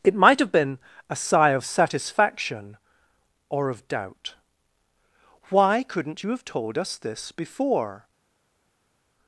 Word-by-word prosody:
It 195 - +5
might 255 +9 +8
have 285 -9 +1
been 135 -5 +2 0.3
a - - -3
sigh 150 -1 +4
of 135 -2 -1
satisfaction 145 - 0 0.7
or 140 -1 -2
of 120 -6 -10
doubt. - - -8 1.2
"Why 200 +5 +4
couldn't 165 - -7
you 205 - -4
have 255 +1 -5
told 110 0 -6
us 190 - -4
this 110 - -9
before? 260 - -4
165 Hz, 125 wpm, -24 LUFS, 135-210 Hz, 1.2 s, might